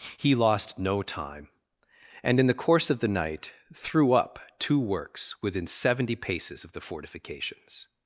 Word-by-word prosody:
He 140 -2 +4
lost 110 -4 +2
no 95 +1 -1
time, 75 -4 -9 0.7
and 125 +1 +3
in 130 - +6
the 125 - +5
course 165 +5 +3
of 145 -5 +1
the 115 - 0
night 85 -6 -4 0.2
threw 145 -5 +2
up - - +2 0.2
two 145 -1 +2
works 110 -7 -2
within - - -4
seventy 125 -1 +2
paces 95 -7 -3
of - - -19
the - - -12
fortifications. - - -8
115 Hz, 155 wpm, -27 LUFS, 95-130 Hz, 0.7 s, in